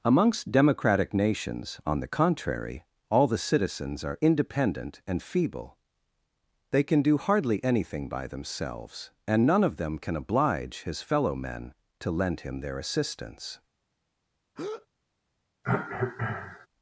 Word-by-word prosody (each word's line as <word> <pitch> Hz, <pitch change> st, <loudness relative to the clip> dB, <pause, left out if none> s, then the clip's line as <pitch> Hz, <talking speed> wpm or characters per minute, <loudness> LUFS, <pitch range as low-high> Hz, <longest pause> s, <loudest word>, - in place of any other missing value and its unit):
Amongst 225 Hz, +1 st, +4 dB
democratic 125 Hz, -, +5 dB
nations, 100 Hz, -, -1 dB
on 75 Hz, -1 st, 0 dB
the 65 Hz, -, -6 dB
contrary, 155 Hz, -, -1 dB, 0.3 s
all -, -, +7 dB
the -, -, 0 dB
citizens 70 Hz, +2 st, -1 dB
are 70 Hz, -2 st, -5 dB
independent 145 Hz, -3 st, +1 dB
and -, -, -3 dB
feeble; -, -, -3 dB, 0.9 s
they 135 Hz, -, +5 dB
can 145 Hz, 0 st, +3 dB
do 150 Hz, 0 st, +5 dB
hardly 190 Hz, -, +2 dB
anything 95 Hz, -, -1 dB
by 65 Hz, +1 st, -6 dB
themselves, 65 Hz, -2 st, -8 dB, 0.2 s
and 110 Hz, +2 st, +5 dB
none 195 Hz, +9 st, +6 dB
of 175 Hz, -, 0 dB
them 80 Hz, -2 st, -4 dB
can -, -, -5 dB
oblige 60 Hz, 0 st, 0 dB
his -, -, -6 dB
fellow -, -, +1 dB
men -, -, -9 dB, 0.2 s
to 90 Hz, -, -4 dB
lend 85 Hz, +1 st, -1 dB
him 65 Hz, -1 st, -8 dB
their 70 Hz, -1 st, -7 dB
assistance. 150 Hz, -, -5 dB
95 Hz, 120 wpm, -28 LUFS, -, 0.9 s, all